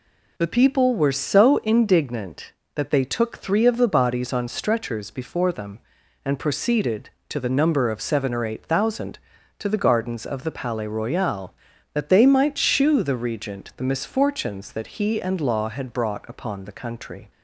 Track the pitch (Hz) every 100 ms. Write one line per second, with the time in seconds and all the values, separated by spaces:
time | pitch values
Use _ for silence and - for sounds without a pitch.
0 | _ _ _ _ 165 240 262 269 254 226
1 | 147 131 - 196 240 285 214 233 220 175
2 | 135 117 95 76 - _ _ - 143 143
3 | 131 - 226 - - 208 240 233 240 143
4 | 123 123 123 127 120 - - 220 - 110
5 | 101 - 123 175 180 175 101 104 _ _
6 | _ _ 135 139 156 - - 233 139 110
7 | - _ _ 143 123 131 160 147 120 107
8 | - 143 127 120 113 110 _ 170 220 214
9 | 95 - _ _ _ _ 202 202 120 120
10 | 117 117 - 131 156 156 127 110 107 110
11 | 113 170 175 101 92 _ _ _ _ 151
12 | - 185 262 269 285 - - - 285 285
13 | 143 127 120 113 - 98 - - 131 135
14 | - 262 277 285 113 101 - - 110 -
15 | 208 220 185 185 139 110 107 113 127 123
16 | 113 101 - - 117 98 98 - 120 113
17 | - 92 101 _